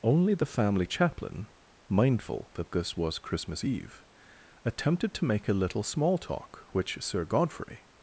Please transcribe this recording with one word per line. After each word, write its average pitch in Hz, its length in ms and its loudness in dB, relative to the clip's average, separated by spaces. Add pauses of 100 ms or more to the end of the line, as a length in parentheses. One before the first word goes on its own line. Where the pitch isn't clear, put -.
Only 170 300 6
the 160 140 0
family 101 400 2
Chaplain, - 640 -2 (400)
mindful 107 640 2
that - 180 -6
this - 240 -2
was 82 240 -2
Christmas - 460 -6
Eve, - 400 -6 (600)
attempted 175 500 0
to - 100 -2
make 107 240 0
a 107 40 4
little 98 300 0
small 165 340 0
talk - 540 -8
which - 320 -2
Sir 87 220 -2
Godfrey. 120 560 -2 (220)